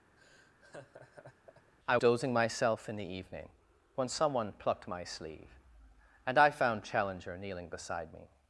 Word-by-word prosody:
I 125 - +6
dozing 120 +2 +4
myself 115 -1 +2
in 115 - -6
the 105 -1 -7
evening 95 +1 -11 0.5
when 130 -1 0
someone 125 -6 0
plucked - - -2
my 90 -1 -7
sleeve, 80 -2 -11 0.8
and 130 +3 0
I 145 0 +10
found 115 -8 +1
Challenger 95 -4 -2
kneeling 90 -4 -9
beside - - -8
me. - - -18
110 Hz, 125 wpm, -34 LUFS, 95-125 Hz, 0.8 s, I